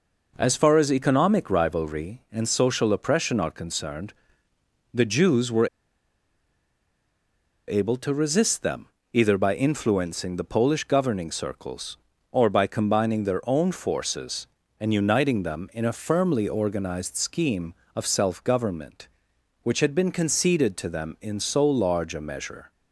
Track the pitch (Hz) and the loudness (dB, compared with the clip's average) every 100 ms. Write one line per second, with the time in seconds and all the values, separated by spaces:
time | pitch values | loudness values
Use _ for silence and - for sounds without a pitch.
0 | _ _ _ - 123 - 151 156 143 135 | _ _ _ -2 0 4 6 6 4 2
1 | 139 131 180 214 - 90 82 82 78 78 | 4 4 4 2 2 2 2 0 -4 -4
2 | 82 120 _ 110 117 - 127 123 110 98 | -8 -12 _ -6 -2 2 2 2 0 0
3 | - 156 - 117 80 - 82 - 80 73 | 2 0 0 -2 -2 -6 -8 -6 -8 -8
4 | 104 - _ _ _ _ _ _ _ 120 | -12 -14 _ _ _ _ _ _ _ 0
5 | 117 117 190 120 123 113 117 _ _ _ | 0 4 4 4 2 0 0 _ _ _
6 | _ _ _ _ _ _ _ _ _ _ | _ _ _ _ _ _ _ _ _ _
7 | _ _ _ _ _ _ - 101 98 127 | _ _ _ _ _ _ -4 -2 0 -2
8 | 143 143 151 170 226 - 90 65 - _ | -2 -2 0 2 0 0 -4 -6 -12 _
9 | _ 120 104 98 98 101 139 147 120 98 | _ 2 4 4 2 2 -2 0 0 0
10 | 87 80 92 90 87 110 127 156 - 139 | 0 -6 -6 -6 -2 2 2 0 2 0
11 | 131 98 82 - 69 - 65 62 - - | 2 -4 -6 -6 -8 -8 -12 -10 -12 -14
12 | _ _ _ 127 113 101 98 - 104 110 | _ _ _ 2 4 4 0 0 2 2
13 | 113 110 98 92 - 139 180 175 - 71 | 2 0 0 -2 0 0 0 -2 -2 -2
14 | - 76 64 - - _ _ _ 110 104 | -4 -6 -8 -10 -12 _ _ _ 0 2
15 | 101 117 143 113 87 76 92 117 113 - | 2 2 2 0 -2 -6 -10 -4 -4 -4
16 | - 165 185 131 98 107 107 101 95 90 | -2 0 2 0 0 0 -2 -2 -4 -4
17 | 95 - - - 160 95 85 - _ - | -6 -6 -6 -2 -2 -2 -6 -12 _ -8
18 | - - 98 90 - 123 113 85 69 _ | -2 0 0 -2 0 0 0 -4 -12 _
19 | - _ _ _ _ _ 120 120 147 143 | -20 _ _ _ _ _ -4 0 0 2
20 | 185 175 160 - 180 170 120 92 92 82 | -2 0 -2 0 2 2 2 0 -6 -6
21 | 80 - 107 104 - 147 147 131 92 87 | -8 -8 -8 -6 -2 0 2 2 2 0
22 | 82 82 76 71 - - - _ _ | -2 -8 -8 -10 -10 -14 -20 _ _